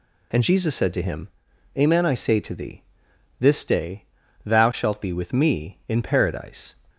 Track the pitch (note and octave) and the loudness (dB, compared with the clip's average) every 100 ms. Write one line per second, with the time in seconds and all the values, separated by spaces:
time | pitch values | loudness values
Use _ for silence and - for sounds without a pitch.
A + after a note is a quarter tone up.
0 | _ _ _ A#2+ A#2 F#3 F3+ - F#2+ F2+ | _ _ _ 0 2 2 0 0 -2 0
1 | F2 D2+ F2 _ _ _ _ B2 D3 E3+ | -4 -4 -10 _ _ _ _ 0 2 2
2 | F3 B2+ - A2 - E2 C2+ - _ _ | 0 -2 2 0 0 -10 -10 -14 _ _
3 | _ _ _ _ C3 C#3+ - F#2+ E2 G2+ | _ _ _ _ 2 2 0 0 -2 -10
4 | _ _ _ _ G#2+ A2 A2+ - A2+ G#2 | _ _ _ _ 0 4 4 2 -4 -2
5 | F#2+ F2 F2 B2+ D#3+ F2 D#2 - - A2+ | -4 -4 -2 0 0 0 -6 -14 -4 -4
6 | - C#3 F#2+ - - - - - _ | 0 0 0 -2 -12 -14 -16 -18 _